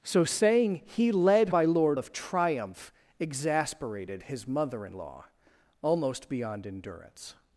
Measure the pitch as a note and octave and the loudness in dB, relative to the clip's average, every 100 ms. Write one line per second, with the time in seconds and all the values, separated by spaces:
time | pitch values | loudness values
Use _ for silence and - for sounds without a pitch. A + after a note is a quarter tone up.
0 | - F#3 D#3+ - G#3+ A#3 A3+ F3 - - | 2 2 2 4 4 4 2 -2 -6 0
1 | A#3 G3+ F3+ G#3 G#3 E3+ D#3+ E3+ D#3 C#3+ | 2 4 6 6 4 4 4 4 4 2
2 | - - - F#3 F3 C#3 G2+ F#2 - _ | -4 -10 -4 0 0 -2 -6 -12 -20 _
3 | _ _ D#3+ C3+ D#3 D#3 D3 - B2+ G#2 | _ _ -6 -4 0 0 -2 -6 -8 -6
4 | F#2 G2 - C3 G#2+ C#3+ D3 A#2+ G2 F#2 | -8 -10 -10 -10 -4 -2 -2 -4 -10 -10
5 | D#2 C2 - _ _ _ _ _ D3+ E3+ | -12 -14 -20 _ _ _ _ _ 0 0
6 | C#3 B2 - B2+ A2+ G#2 G2 F#2+ G2+ E2+ | 0 -4 -6 -4 -4 -6 -10 -10 -12 -14
7 | E2 - - - _ | -16 -18 -20 -20 _